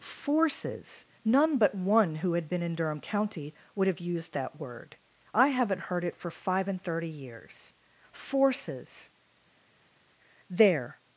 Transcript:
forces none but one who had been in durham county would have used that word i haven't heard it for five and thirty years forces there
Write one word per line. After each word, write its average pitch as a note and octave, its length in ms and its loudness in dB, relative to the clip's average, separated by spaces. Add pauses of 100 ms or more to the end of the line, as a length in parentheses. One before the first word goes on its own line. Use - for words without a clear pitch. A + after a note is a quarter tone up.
forces - 1040 -2 (180)
none C#4+ 340 4
but G#3+ 180 4
one F#3 400 2
who E3 180 0
had E3 160 -2
been F3 140 0
in E3+ 100 -2
durham D#3 260 -2
county G3+ 540 -4 (220)
would F#3+ 100 2
have F#3 140 0
used F3 340 -4
that C#3 260 -4
word B2 360 -10 (360)
i C4 180 4
haven't B3 400 0
heard F3 140 0
it F3 140 -4
for E3+ 140 -6
five F#3 360 -2
and F#3+ 140 -4
thirty E3 260 -2
years C3+ 680 -10 (380)
forces - 1000 -2 (1400)
there E3+ 480 4 (180)